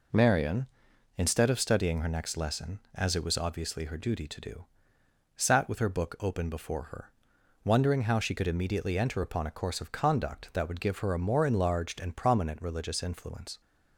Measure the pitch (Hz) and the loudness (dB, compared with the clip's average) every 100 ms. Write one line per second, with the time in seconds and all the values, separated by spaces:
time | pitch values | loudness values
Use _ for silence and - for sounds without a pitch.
0 | _ 107 120 90 73 104 131 _ _ _ | _ 6 6 6 2 0 -4 _ _ _
1 | _ - 87 - 117 127 - 107 87 82 | _ -2 2 4 4 2 2 4 4 0
2 | 85 80 - 82 78 - 78 101 _ - | 0 -2 -4 -4 -4 -4 -8 -10 _ -2
3 | 92 87 82 - 85 87 80 - 78 87 | 0 0 -2 -2 -2 -4 -8 -6 -6 -4
4 | 113 107 78 - - 80 - _ _ _ | -2 -4 -4 -10 -12 -12 -18 _ _ _
5 | _ _ _ - - 131 139 110 107 92 | _ _ _ -4 2 2 2 -2 0 0
6 | 82 - 101 90 85 80 - 80 - - | -4 -2 -4 -2 -4 -6 -6 -8 -8 -14
7 | - _ _ _ _ _ 101 117 139 139 | -14 _ _ _ _ _ 2 4 4 2
8 | 110 113 - 98 90 85 92 101 104 90 | 2 0 0 -2 0 0 0 0 0 0
9 | 123 - 85 87 78 - 92 - - - | 0 -2 -2 -2 -4 -4 -4 -4 -8 0
10 | 147 139 73 - - 90 80 87 104 92 | 2 2 -2 -8 -6 -4 -2 -2 -2 -2
11 | 101 85 90 131 156 107 87 87 82 - | -2 0 2 2 2 4 4 2 -2 -6
12 | 90 - 127 117 80 76 87 82 80 - | -8 0 4 4 2 -4 -4 -4 -4 -4
13 | 87 85 82 82 85 - _ _ _ | -4 -6 -8 -12 -12 -16 _ _ _